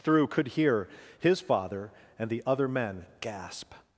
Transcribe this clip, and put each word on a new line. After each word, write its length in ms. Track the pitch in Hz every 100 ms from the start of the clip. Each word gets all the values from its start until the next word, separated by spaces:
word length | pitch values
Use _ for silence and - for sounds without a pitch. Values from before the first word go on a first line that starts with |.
Through 260 | - 156
could 240 | 143 - 131
hear 380 | - 156 110 92 - - -
his 220 | 175 185
father 500 | - 110 92 98 104 - - -
and 120 | 113
the 120 | 117
other 220 | 131 135 135
men 380 | 131 113 92 85 _
gasp. 520 | 226 98 87 - - - _